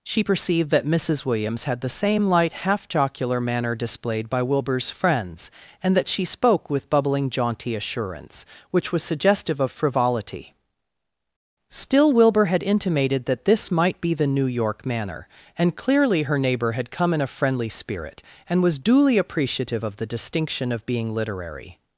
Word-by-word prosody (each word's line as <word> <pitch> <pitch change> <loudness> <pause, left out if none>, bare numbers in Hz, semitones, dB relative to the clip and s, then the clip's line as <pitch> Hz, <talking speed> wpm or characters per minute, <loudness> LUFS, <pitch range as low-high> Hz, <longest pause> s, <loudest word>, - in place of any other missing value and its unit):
She 220 - 0
perceived 175 -6 0
that - - +3
Missus 160 -2 0
Williams 115 -1 -2
had 125 -3 -3
the 130 - -3
same 205 - +1
light, 170 -2 +3
half 195 +3 -2
jocular 135 -5 -1
manner 120 -1 -1
displayed 115 -1 -5
by 125 0 0
Wilbur's 130 -1 0
friends, 120 - -2 0.3
and 185 0 +2
that - - +2
she 190 - 0
spoke 200 +2 +1
with 140 -2 -3
bubbling, 140 -2 +1
jaunty 120 -1 -2
assurance, 105 -2 -7 0.3
which 180 -1 0
was 170 -3 0
suggestive 165 -1 +1
of 135 -2 0
frivolity. 125 -6 -1 1.2
Still 290 +2 +4
Wilbur 225 -3 +6
had 180 -2 +1
intimated 150 -11 +1
that 125 -2 -2
this 210 -1 +3
might 175 +1 +2
be 170 -1 0
the 150 -2 0
New 135 -1 +1
York 115 -3 -3
manner, 115 -6 -5 0.3
and 170 -1 +1
clearly 260 - +3
her 145 -1 0
neighbor 125 -3 0
had 120 0 -5
come 175 0 +1
in 160 - 0
a 140 - +1
friendly 130 -4 -2
spirit 105 - -9 0.3
and 180 +1 +2
was 175 -5 +2
duly 255 - +5
appreciative 130 - -2
of 105 -3 -6
the 115 - -5
distinction 130 +2 -3
of 115 -2 -6
being 115 -3 -3
literary. 100 -8 -7
140 Hz, 165 wpm, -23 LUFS, 120-175 Hz, 1.2 s, Wilbur